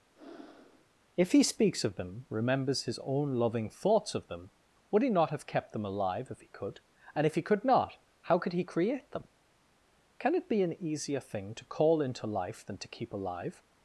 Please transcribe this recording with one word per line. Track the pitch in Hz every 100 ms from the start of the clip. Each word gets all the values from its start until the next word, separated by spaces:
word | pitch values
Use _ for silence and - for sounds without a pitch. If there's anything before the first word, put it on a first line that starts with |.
| _ _ 302 - - - - _ _ _ _ -
If | 180
he | 285
speaks | 233 - 208 -
of | 117 98
them, | 90 101 135
remembers | 110 120 135 131 127
his | - 110
own | - 139 143
loving | 123 117 117 107
thoughts | - 185 214 -
of | 110 -
them, | 87 92 _ _ _ _
would | 208
he | 262
not | 185 156
have | 151 -
kept | 135 -
them | 113
alive | 101 98 95 92 131
if | -
he | -
could; | - 98 - _ _ -
and | - 151
if |
he | 170
could | - 208
not, | 262 214 95 - _ _
how | - 202
could | 185
he | 175
create | 175 - 196 262 -
them? | - - _ _ _ _ _ _ _ _ _
Can | 247
it | 339 -
be | 220
an | 180 143
easier | 165 151 - 139
thing | - 107 98 110
to |
call | - - 156 165
into | 131 104 110
life | 104 90 -
than | - 98
to | -
keep | - 117
alive? | 104 95 87 123 - _ _